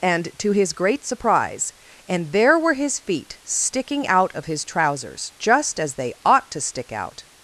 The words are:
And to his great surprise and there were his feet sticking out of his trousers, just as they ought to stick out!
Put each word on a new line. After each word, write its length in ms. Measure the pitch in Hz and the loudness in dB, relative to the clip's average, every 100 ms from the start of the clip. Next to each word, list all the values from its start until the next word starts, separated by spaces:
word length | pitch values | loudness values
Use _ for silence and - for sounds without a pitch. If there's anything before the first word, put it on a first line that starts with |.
And 300 | 185 170 175 - | 2 0 -2 -4
to 120 | 208 | 0
his 220 | 202 190 | 2 2
great 300 | - 185 277 | 0 0 0
surprise 680 | - 254 233 170 95 - - - - - - | -4 -2 2 2 2 -4 -8 -8 -20 -20 -4
and 240 | 180 156 | -4 0
there 260 | 196 240 330 | 4 6 4
were 160 | 330 | 2
his 260 | 269 285 - | 0 -2 -4
feet 400 | - 160 - - | -4 -4 -4 -18
sticking 640 | - - - 254 - 285 269 | -6 -4 -2 -4 -4 -4 2
out 280 | 185 185 | 2 2
of 120 | - 160 | -2 -6
his 180 | 151 | -6
trousers, 680 | - 175 156 143 113 - - - | -4 0 0 0 -8 -12 -14 -4
just 420 | 208 269 302 - | 2 2 2 -4
as 160 | 156 135 | -6 -4
they 180 | 127 - | -8 -2
ought 260 | 180 254 - | 4 4 2
to 80 | 156 | -8
stick 320 | - - - | -6 -8 -8
out! 340 | 107 92 - - - | -8 -8 -10 -20 -20